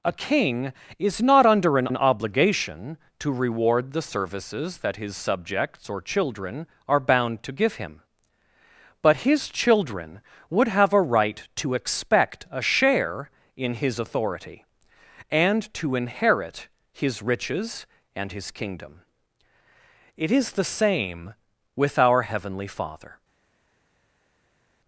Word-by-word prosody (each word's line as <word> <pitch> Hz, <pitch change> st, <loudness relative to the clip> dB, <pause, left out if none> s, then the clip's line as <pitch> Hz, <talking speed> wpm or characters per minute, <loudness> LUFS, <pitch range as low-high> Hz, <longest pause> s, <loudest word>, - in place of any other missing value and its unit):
A -, -, +1 dB
King 135 Hz, -, 0 dB, 0.2 s
is 200 Hz, +3 st, -2 dB
not 270 Hz, +1 st, +8 dB
under 195 Hz, -10 st, +5 dB
an 130 Hz, -1 st, +1 dB
an 130 Hz, -, -2 dB
obligation 115 Hz, -, +1 dB, 0.2 s
to 145 Hz, -, -2 dB
reward 125 Hz, 0 st, 0 dB
the 165 Hz, -, -2 dB
services 100 Hz, -, -6 dB
that -, -, -3 dB
his 105 Hz, -2 st, -9 dB
subjects 90 Hz, -2 st, -4 dB
or -, -, -7 dB
children 130 Hz, -, -4 dB, 0.2 s
are 145 Hz, +1 st, +4 dB
bound 120 Hz, -5 st, +1 dB
to -, -, -8 dB
give 220 Hz, +11 st, 0 dB
him; 80 Hz, -, -11 dB, 1.0 s
but 155 Hz, 0 st, +7 dB
his 285 Hz, +3 st, +1 dB
children 110 Hz, -, +1 dB, 0.3 s
would 225 Hz, +11 st, +3 dB
have 200 Hz, -2 st, +4 dB
a 205 Hz, -, +7 dB
right 110 Hz, -, 0 dB
to 135 Hz, -5 st, -2 dB
expect 125 Hz, -, +1 dB
a -, -, -7 dB
share 260 Hz, -, +2 dB, 0.3 s
in 125 Hz, -2 st, -4 dB
his 120 Hz, 0 st, -3 dB
authority 115 Hz, -, -5 dB, 0.6 s
and 200 Hz, +7 st, +2 dB
to 150 Hz, -5 st, -3 dB
inherit 125 Hz, -1 st, 0 dB, 0.2 s
his 135 Hz, -7 st, -4 dB
riches 125 Hz, -, -4 dB, 0.3 s
and 100 Hz, 0 st, -6 dB
his 100 Hz, -2 st, -9 dB
kingdom. 95 Hz, -7 st, -10 dB, 1.2 s
It 160 Hz, +4 st, -2 dB
is 260 Hz, -1 st, +2 dB
the 195 Hz, -, 0 dB
same 110 Hz, -, -1 dB, 0.4 s
with 140 Hz, +1 st, 0 dB
our 125 Hz, 0 st, +6 dB
heavenly 100 Hz, -2 st, -7 dB
Father. -, -, -10 dB
130 Hz, 125 wpm, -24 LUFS, -, 1.2 s, not